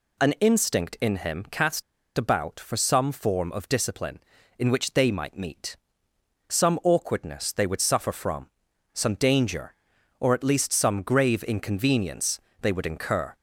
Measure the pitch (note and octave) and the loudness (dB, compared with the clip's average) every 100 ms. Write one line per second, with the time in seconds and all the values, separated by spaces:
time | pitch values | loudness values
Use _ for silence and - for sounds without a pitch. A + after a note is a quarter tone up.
0 | _ _ C#3 - G#3+ A3+ - G2+ E2+ - | _ _ 0 4 4 4 2 -2 -2 -2
1 | A2+ F#2+ E2 D#2 G#2 - D#3+ - _ _ | -2 -2 -4 -6 -8 -2 -2 -2 _ _
2 | _ - A#2 G2+ D#2 - - A2+ - C3+ | _ -4 0 0 -2 -12 -8 -4 2 2
3 | C#3 C#3 A2+ F#2 F2 G2 - B2 - - | 0 -2 0 0 -2 -6 -4 -2 -2 -6
4 | D#2+ B1 _ _ _ - B2 B2 - - | -10 -10 _ _ _ -2 0 2 0 2
5 | C3 F#2+ D2 - F2 - - - _ _ | 2 2 -6 -8 -8 -8 -14 -14 _ _
6 | _ _ _ _ _ - F3 E3+ F3 F3 | _ _ _ _ _ 0 2 2 4 2
7 | - G#2+ D#2+ C#2+ - - G2+ F#2+ - B2+ | 2 -4 -4 -8 -6 -2 -2 0 0 0
8 | - - G2+ D2 C2+ _ _ _ _ - | -2 -4 -4 -4 -10 _ _ _ _ -4
9 | A#2 G2+ C3 C3+ A#2 E2 C2 _ _ _ | -2 2 2 4 2 -2 -10 _ _ _
10 | _ _ C3 B2 C3+ C#3+ - - A#2+ G2+ | _ _ 0 2 2 0 0 2 2 0
11 | F#2 C3 C3 A2 - G#2 - G2 C3+ B2+ | 2 4 4 2 0 -4 -2 0 2 2
12 | F2+ C2 - - _ _ G#2+ F#2 E2+ D#2+ | 0 -4 -6 -6 _ _ -2 -2 -4 -6
13 | - G2 C2+ - | -4 -2 -4 -10